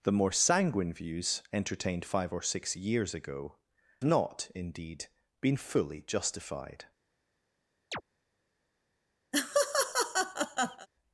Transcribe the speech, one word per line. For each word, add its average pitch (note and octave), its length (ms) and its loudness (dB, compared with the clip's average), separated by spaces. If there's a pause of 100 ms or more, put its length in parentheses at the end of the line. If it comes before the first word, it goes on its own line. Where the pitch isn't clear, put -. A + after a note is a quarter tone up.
The A2 80 2
more G2 200 4
sanguine B2+ 640 4
views E2 500 -4 (100)
entertained F#2+ 520 -2
five F#2 280 0
or F2 80 -4
six - 340 -4
years G#2 380 0
ago C#2+ 440 -8 (460)
not, C#3+ 500 2
indeed,, E2 520 -8 (340)
been C3+ 160 4
fully D#2 460 0
justified. - 840 -6 (4000)